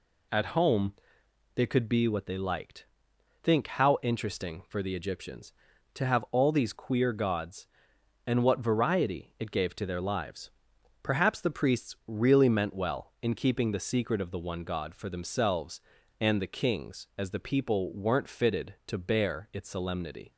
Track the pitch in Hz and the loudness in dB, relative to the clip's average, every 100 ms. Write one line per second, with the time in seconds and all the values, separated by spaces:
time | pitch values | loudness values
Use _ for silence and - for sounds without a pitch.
0 | _ _ _ 107 107 165 170 107 98 - | _ _ _ -2 0 2 4 4 2 -4
1 | _ _ _ _ _ - 120 135 110 120 | _ _ _ _ _ -2 2 2 2 2
2 | 117 104 - 95 95 87 - - - _ | 2 0 -4 -4 -2 -4 -6 -20 -20 _
3 | _ _ _ _ - 160 - - 139 143 | _ _ _ _ 2 2 2 2 4 4
4 | 120 117 107 - 90 82 - 104 95 92 | 0 -2 -4 -4 -8 -8 -6 -4 -4 -4
5 | 92 92 - 62 - _ _ _ _ - | -4 -6 -8 -14 -16 _ _ _ _ -6
6 | 131 123 113 123 139 156 113 - - 123 | 0 0 2 4 4 4 0 -4 -2 0
7 | 123 107 101 85 82 - - _ _ _ | 0 0 -2 -2 -6 -12 -20 _ _ _
8 | _ _ - 120 123 - 113 110 127 185 | _ _ -2 2 4 2 2 2 2 2
9 | 117 80 - _ 139 104 90 - 92 90 | 0 -4 -10 _ -4 -2 -2 -2 -4 -2
10 | 95 101 71 - - _ _ _ _ _ | -2 -4 -6 -14 -20 _ _ _ _ _
11 | - 135 190 - 170 - 139 123 - - | -4 2 2 2 -4 2 2 2 -2 -18
12 | - 110 120 139 131 107 104 95 90 69 | -8 2 6 8 8 4 0 -2 -2 -4
13 | - _ 117 110 131 123 117 98 - 127 | -8 _ -4 0 0 0 -2 -2 -2 -2
14 | 117 107 90 90 87 85 85 82 76 - | 0 -2 -2 -4 -4 -6 -4 -6 -6 -8
15 | 98 90 85 - 110 87 80 - _ _ | -8 -8 -4 0 2 0 -4 -16 _ _
16 | _ _ 110 107 92 - 131 95 57 - | _ _ 2 2 -2 -2 -2 -2 -6 -14
17 | - - 98 98 - 139 127 104 92 104 | -16 -8 -6 -6 -2 -4 0 0 0 -2
18 | 104 135 - - 117 92 80 - - 101 | 0 0 -2 0 0 0 -6 -14 -8 -8
19 | 90 110 98 76 104 101 - 95 90 90 | -2 0 0 -2 -10 -12 -8 -6 -4 -4
20 | 85 65 50 | -6 -10 -16